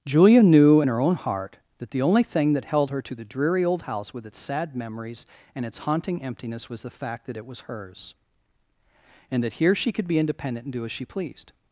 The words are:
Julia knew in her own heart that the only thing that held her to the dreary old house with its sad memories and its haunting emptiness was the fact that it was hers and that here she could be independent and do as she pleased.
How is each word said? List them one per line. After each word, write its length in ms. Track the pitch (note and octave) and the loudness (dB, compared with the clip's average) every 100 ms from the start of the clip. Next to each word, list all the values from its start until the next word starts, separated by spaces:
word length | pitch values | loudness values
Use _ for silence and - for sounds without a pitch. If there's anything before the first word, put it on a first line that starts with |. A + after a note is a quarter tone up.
Julia 360 | - D3 G3 A#3+ | 2 6 8 8
knew 400 | G3+ D3+ D3 D3+ | 8 8 8 6
in 80 | C#3 | 4
her 120 | A#2 | 0
own 160 | C#3+ F3+ | 0 -2
heart 420 | C3 G2 G2 _ _ _ | -4 -6 -8 _ _ _
that 120 | A#2 | -8
the 120 | C3 | -2
only 220 | C3+ G#3+ | 0 2
thing 300 | A#3 E3 D3 | 0 0 0
that 100 | C#3+ | 0
held 260 | - D3+ C#3+ | 0 -2 0
her 120 | C#3 | -4
to 140 | - A#2 | -8 -14
the 80 | |
dreary 400 | A2 C3 D3 F#3 | -10 -4 -2 0
old 200 | F3 F3 | -2 -4
house 320 | D3 G#2+ G#2 | -6 -8 -8
with 120 | A#2+ A2 | -14 -14
its 120 | - | -14
sad 380 | - C#3+ E3 B2+ | -8 -8 -6 -8
memories 500 | A2+ A2 A2+ A#2 - _ _ C#3 | -10 -10 -12 -14 -18 _ _ -10
and 100 | A#2 | -10
its 140 | - | -8
haunting 420 | - D#3+ E3+ F3 | -4 -2 -4 -8
emptiness 480 | C3 A#2+ A#2+ A#2 - | -8 -10 -10 -10 -12
was 120 | A#2+ | -12
the 80 | A#2+ | -14
fact 360 | _ B2+ A2+ - | _ -10 -10 -10
that 120 | A2 | -12
it 80 | A#2+ | -12
was 160 | B2 | -16
hers 520 | - A#2 F#2+ F#2 - _ _ _ _ _ _ _ _ _ _ _ _ | -14 -12 -14 -18 -20 _ _ _ _ _ _ _ _ _ _ _ _
and 140 | B2+ | -4
that 100 | A#2 | -4
here 220 | - E3 G3 | 0 0 2
she 160 | A#3+ | -2
could 160 | G#3+ F3 | -4 -2
be 100 | D#3+ | 0
independent 480 | D#3 D3 C#3 A#2 B2 | -2 -4 -8 -8 -8
and 60 | |
do 140 | B2 A2+ | -8 -8
as 60 | |
she 140 | - C3 | -10 -10
pleased. 460 | G3 D#3 - - _ _ | -8 -10 -12 -20 _ _